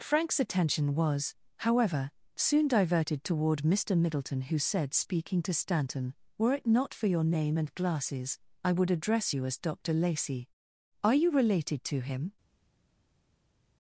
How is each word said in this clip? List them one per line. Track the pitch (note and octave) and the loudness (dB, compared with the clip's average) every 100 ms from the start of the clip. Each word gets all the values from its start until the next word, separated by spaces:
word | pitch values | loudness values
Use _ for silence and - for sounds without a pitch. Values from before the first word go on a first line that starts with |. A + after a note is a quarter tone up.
Frank's | - D4+ E4 - | 0 0 0 -2
attention | B3 F#3 D#3+ - C#3+ | 0 0 0 0 0
was, | C#3+ D#3+ C#3+ - - - - | 2 0 0 -4 -10 -20 -6
however, | A3+ A#3+ G#3+ D3+ C3+ _ - | 0 2 2 0 -4 _ -20
soon | - - D4 D4+ | -6 2 2 4
diverted | A#3+ F3 E3+ D#3 C#3+ | 2 4 2 2 -4
toward | - D#3 D#3 D#3 | -2 0 2 2
Mister | D3 G3 - | 2 0 2
Middleton, | F3 E3+ D3+ C#3 C3 | 2 2 -2 -4 -6
who | C3 D#3 | -2 -2
said, | - F#3 C#3+ | -2 -2 -2
speaking | D3+ - E3+ - F#3 | -4 -2 -4 0 -2
to | E3 | -2
Stanton, | E3+ - E3 C3+ C3+ B2+ - - - | -4 -2 -2 -2 -4 -6 -8 -20 -2
"Were | A3+ | -2
it | C#4 | 0
not | A#3 A3+ C4+ | 2 2 2
for | - G#3 | -2 0
your | E3+ | 2
name | D#3+ D#3+ D3+ | 2 2 2
and | D#3 D3+ | 0 -2
glasses, | - F3+ D#3 - C3+ B2+ - - - | -2 -2 -2 -4 -6 -6 -10 -14 -4
I | F3+ | 0
would | F3 F3+ | 2 2
address | E3+ G#3+ A3+ - | 0 0 -2 0
you | C#3 C3 | -2 -2
as | - | -4
Doctor | E3+ - - | -6 -4 -2
Lacey. | D#3+ F3 D#3 - C3 B2 _ _ _ _ _ | 0 2 -2 -4 -6 -8 _ _ _ _ _
Are | G#3+ | 2
you | C#4+ E4+ | 4 2
related | C#4+ A#3 F#3 - C#3 - | 2 2 2 0 -6 -4
to | C#3 | -6
him?" | B2+ C3 E3+ _ _ _ _ _ _ _ _ _ _ _ _ _ _ _ _ | -4 -6 -6 _ _ _ _ _ _ _ _ _ _ _ _ _ _ _ _